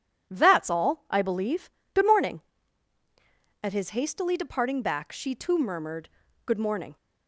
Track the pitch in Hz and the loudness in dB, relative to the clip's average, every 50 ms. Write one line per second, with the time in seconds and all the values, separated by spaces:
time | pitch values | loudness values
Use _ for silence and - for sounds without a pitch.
0 | _ _ _ _ _ _ 190 180 277 370 381 - - - 175 175 170 240 320 _ | _ _ _ _ _ _ 0 4 6 6 6 6 2 0 0 2 2 0 0 _
1 | _ _ - 202 190 190 180 185 190 226 302 370 - - _ _ _ _ _ 381 | _ _ 0 0 0 0 -2 -2 -2 -2 -4 -4 -6 -12 _ _ _ _ _ 2
2 | 392 415 427 403 269 180 - 160 _ _ _ _ _ _ _ _ _ _ _ _ | 6 6 6 6 4 0 -4 -8 _ _ _ _ _ _ _ _ _ _ _ _
3 | _ _ _ _ _ _ _ _ _ _ _ _ - 202 185 208 185 - 196 233 | _ _ _ _ _ _ _ _ _ _ _ _ -8 -4 -4 -4 -6 -4 -4 -4
4 | 285 302 - - 370 349 359 311 339 262 - 269 240 247 277 269 208 185 151 147 | -4 -4 -4 -4 -2 -2 -2 -2 -4 -6 -2 -2 -2 -2 -2 -4 -2 -2 -4 -4
5 | 156 _ - - - 262 262 _ - - 349 339 269 208 180 165 156 156 160 165 | -6 _ -14 -10 -6 -8 -8 _ -2 -2 0 0 0 -2 -4 -6 -6 -6 -8 -10
6 | 160 - _ _ _ _ _ _ _ - 226 196 220 214 214 196 147 120 151 _ | -10 -14 _ _ _ _ _ _ _ -2 -2 0 0 -2 -2 -2 -6 -10 -14 _
7 | _ _ _ _ _ | _ _ _ _ _